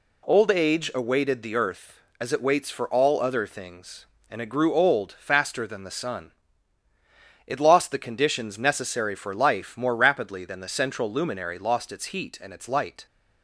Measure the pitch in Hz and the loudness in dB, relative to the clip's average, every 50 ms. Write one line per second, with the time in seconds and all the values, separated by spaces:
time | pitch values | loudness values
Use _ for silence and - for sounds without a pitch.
0 | _ _ _ _ - - 156 202 214 196 202 180 160 156 156 165 156 143 - 127 | _ _ _ _ 0 4 6 6 6 6 4 4 4 4 2 2 -2 -4 -6 -4
1 | 120 113 127 139 143 135 135 120 110 113 104 117 113 95 90 - - - - - | 0 0 2 2 2 0 -2 -2 -4 -4 -2 0 0 0 -2 -8 -16 -20 -20 -20
2 | _ _ _ _ 123 117 131 - 117 135 143 143 139 - - - 120 - - 123 | _ _ _ _ -4 -4 -2 0 2 2 2 2 0 -6 -6 -6 -4 0 2 4
3 | 135 143 151 - 120 131 131 120 104 95 - 107 92 90 87 90 - - - - | 4 4 4 2 0 0 0 -2 -4 -4 -8 -14 -14 -14 -16 -18 -18 -18 -18 -20
4 | - _ _ _ _ _ 110 110 120 110 120 143 160 165 131 156 180 185 143 107 | -20 _ _ _ _ _ -10 -10 -10 -6 -2 0 0 2 4 4 4 4 4 2
5 | 98 87 - - - - 143 143 143 - - 131 117 98 107 98 95 92 - - | 0 -4 -12 -18 -2 0 2 2 2 0 -6 -8 -8 -8 -8 -12 -12 -10 -10 -8
6 | - 123 120 92 82 87 _ _ _ _ _ _ _ _ _ _ _ _ _ _ | -6 -6 -6 -8 -10 -14 _ _ _ _ _ _ _ _ _ _ _ _ _ _
7 | _ _ _ _ - - _ _ _ - 127 127 147 156 170 175 - - - 135 | _ _ _ _ -20 -20 _ _ _ -10 -4 4 8 8 8 8 6 0 -6 -8
8 | - 131 117 107 143 151 - 131 113 107 98 107 120 143 143 - 127 - - 123 | -8 -8 -2 0 0 0 0 -4 -6 -8 -8 0 0 0 0 0 -6 -4 -4 -2
9 | 110 104 98 - - 101 95 104 131 143 120 95 87 - - 120 123 123 120 113 | -2 -2 -4 -6 -8 -8 -2 2 2 2 2 0 -6 -12 -10 -4 -2 -2 2 6
10 | 120 139 143 139 117 95 98 92 90 87 95 92 92 90 - - 135 135 131 - | 4 4 4 2 -6 -8 -8 -10 -10 -10 -10 -10 -10 -8 -2 -2 -2 -2 -2 -4
11 | 123 104 107 139 175 160 104 92 90 87 87 90 95 110 120 120 - - 101 - | -4 -2 -2 -2 -2 -2 -4 -6 -6 -8 -8 -4 -2 0 0 0 -2 -10 -10 -10
12 | - - - 190 139 - - - 95 98 92 85 - - 127 147 123 87 _ - | -10 -8 -6 -8 -8 -8 -12 -16 -16 -16 -16 -16 -8 -4 -2 -2 -2 -4 _ -16
13 | - _ _ _ _ _ _ _ | -20 _ _ _ _ _ _ _